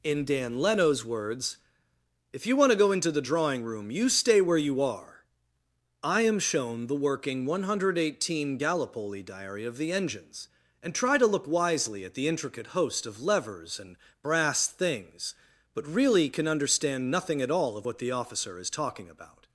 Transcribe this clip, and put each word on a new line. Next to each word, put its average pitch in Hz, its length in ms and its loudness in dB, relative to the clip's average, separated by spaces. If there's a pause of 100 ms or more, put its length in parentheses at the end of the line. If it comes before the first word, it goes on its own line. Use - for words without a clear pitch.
In 147 220 -2
Dan 131 320 0
Leno's 156 480 2
words," 113 520 -4 (760)
If 135 140 -8
you 247 80 4
want 277 160 8
to 220 60 6
go 202 140 8
into 175 200 2
the 147 100 2
drawing 135 420 0
room 110 280 -6
you 214 180 2
stay 214 320 6
where 170 160 4
you 143 240 2
are!" 117 440 -4 (800)
I 185 200 2
am 220 160 4
shown 120 480 -2
the 139 80 0
working 139 500 0
one 175 180 0
hundred 190 360 0
eighteen 151 580 -2
GALLIPOLI 117 680 -2
DIARY 98 420 -10
of 120 120 -6
the 156 140 -2
engines, 165 560 -6 (340)
and 170 140 -10
try 262 220 0
to 247 100 4
look 185 220 0
wisely 151 560 0
at 92 80 -12
the 135 160 -2
intricate 147 380 -6
host 165 380 -2
of 107 160 -12
levers 113 560 -4
and 92 200 -16 (260)
brass 156 460 0
things, 120 680 -4 (400)
but 113 100 -6
really 185 440 4
can 156 200 -2
understand 139 640 0
nothing 160 320 -2
at 127 80 -2
all 147 260 0
of 107 120 -8
what 120 120 -6
the 123 140 -4
officer 110 460 -6
is 90 120 -8
talking 120 380 -6
about. 82 360 -20 (120)